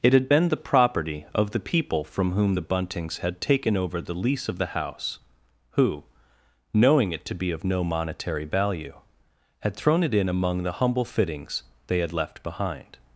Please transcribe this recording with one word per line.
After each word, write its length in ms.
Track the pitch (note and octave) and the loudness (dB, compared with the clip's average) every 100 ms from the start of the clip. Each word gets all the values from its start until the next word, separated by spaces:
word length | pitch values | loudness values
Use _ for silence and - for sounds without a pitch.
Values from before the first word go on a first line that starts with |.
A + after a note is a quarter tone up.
It 100 | B2 | 6
had 160 | C3 C3 | 6 4
been 180 | D3 F3 | 2 2
the 100 | D#3 | -2
property 680 | - C3+ B2 - D#2+ D2+ - | 0 2 2 0 -4 -6 -4
of 160 | - G#2+ | -2 0
the 80 | A2 | -4
people 460 | - E3 - D#2 | -2 -2 0 -4
from 280 | D#2 - F#2 | -2 -2 0
whom 220 | F#2+ G2+ | 2 0
the 80 | F2+ | 0
Buntings 580 | D#2+ F#2 F2+ F2+ E2 - | -2 -2 -2 -6 -8 -4
had 220 | F2+ F2+ | -6 -4
taken 380 | - C#3 A#2+ G2 | 0 2 2 0
over 220 | F#2 F2 | 0 -4
the 140 | D#2 | -6
lease 320 | F2 B2+ C#3 - | -2 -2 -2 -6
of 120 | F2+ | -4
the 140 | F2 | -4
house, 480 | - D2 - - - _ _ _ _ _ | -4 -6 -8 -12 -12 _ _ _ _ _
who, 340 | - B2 D2 - _ _ _ _ _ _ | 0 2 0 -12 _ _ _ _ _ _
knowing 380 | G#2+ B2 D3+ G2 | 4 6 6 2
it 120 | D#2+ - | -2 -8
to 80 | |
be 160 | F2 F2+ | -4 -2
of 140 | D#2+ | -2
no 180 | F#2+ F#2 | -2 0
monetary 600 | F2 E2 D#2+ D#2 - D#2 | 0 -2 -4 -6 -6 -4
value, 500 | D#2 F#2+ G2+ F2+ D2 - _ _ _ _ _ _ | -2 0 0 -2 -8 -14 _ _ _ _ _ _
had 140 | G#2+ | -6
thrown 280 | - D3+ E3 | 0 2 2
it 100 | E3 | 2
in 160 | G#2+ F#2 | 2 2
among 360 | F#2 F#2 F2+ | 0 0 0
the 140 | F2+ - | -4 0
humble 280 | B2+ B2 A#2+ | 0 0 -2
fittings 560 | - F2 D2 C#2 - - _ - | 0 0 -2 -10 -12 -12 _ -2
they 120 | F2+ | -2
had 140 | E2 | 0
left 300 | E2+ D#2 - | -2 -4 -6
behind. 560 | E2 E2+ G2 C#2+ - - _ | -12 -4 -4 -4 -14 -20 _